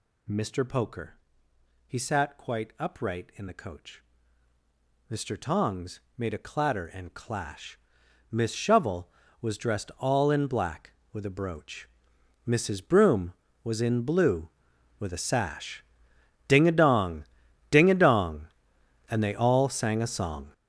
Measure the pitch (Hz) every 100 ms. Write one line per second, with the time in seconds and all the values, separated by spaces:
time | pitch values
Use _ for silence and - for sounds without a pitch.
0 | _ _ - 104 107 - 131 135 107 -
1 | 80 - _ _ _ _ _ _ _ 127
2 | - 147 143 - - 113 113 - 170 -
3 | 110 90 - - 98 - 98 73 - -
4 | _ _ _ _ _ _ _ _ _ _
5 | _ 110 - 104 123 190 147 92 87 -
6 | _ - 117 104 - - 147 107 82 95
7 | 87 - - 107 76 - - - _ _
8 | _ _ _ 113 113 - - 220 123 87
9 | - _ _ _ 113 101 120 104 - -
10 | 131 139 143 147 143 120 87 76 - _
11 | _ 107 101 95 95 78 - - - _
12 | _ _ _ _ - 117 - 98 - 190
13 | 214 107 90 - _ _ 113 110 120 120
14 | 120 175 160 85 82 _ _ _ _ _
15 | 101 87 - 127 90 73 - - _ _
16 | _ _ _ _ - 139 170 170 156 117
17 | 92 78 - _ _ _ _ 147 180 185
18 | 170 110 85 76 78 _ _ _ _ _
19 | _ 110 104 101 120 127 135 - 113 110
20 | 117 - 87 73 69 _